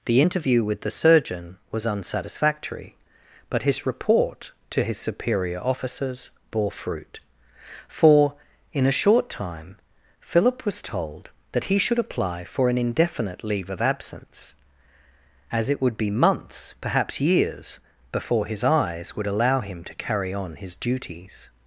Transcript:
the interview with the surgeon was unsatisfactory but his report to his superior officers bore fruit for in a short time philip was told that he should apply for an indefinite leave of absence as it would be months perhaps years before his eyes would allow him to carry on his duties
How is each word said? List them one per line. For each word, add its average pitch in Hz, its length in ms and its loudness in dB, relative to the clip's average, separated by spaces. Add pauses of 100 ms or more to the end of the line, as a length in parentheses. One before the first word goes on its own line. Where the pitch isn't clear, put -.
the 120 160 6
interview 139 440 4
with 104 180 -2
the - 100 -4
surgeon 92 640 2 (140)
was 110 140 -2
unsatisfactory 104 1080 -4 (540)
but 117 140 0
his 135 220 0
report 131 640 0 (180)
to 120 160 0
his 110 120 -2
superior 92 640 -2
officers 127 720 -4 (200)
bore 104 200 0
fruit - 480 -8 (680)
for 147 460 8 (360)
in 131 140 2
a 135 120 2
short 240 300 4
time 85 500 -8 (420)
philip 233 460 2
was - 180 -4
told 78 480 -6 (200)
that 123 120 0
he 196 160 0
should 233 180 0
apply 92 460 -2
for 127 260 0
an 123 80 2
indefinite 120 640 0
leave 98 280 -2
of 92 100 -4
absence - 720 -6 (960)
as 117 160 0
it 139 140 0
would 123 160 2
be 104 140 0
months - 680 0
perhaps 117 400 -2
years 113 600 0 (320)
before 107 340 -2
his 107 180 -4
eyes 101 520 0
would 101 100 -4
allow 117 360 2
him 92 220 -8
to - 120 -14
carry 98 360 -4
on 95 260 -6
his 92 180 -10
duties 98 720 -8 (180)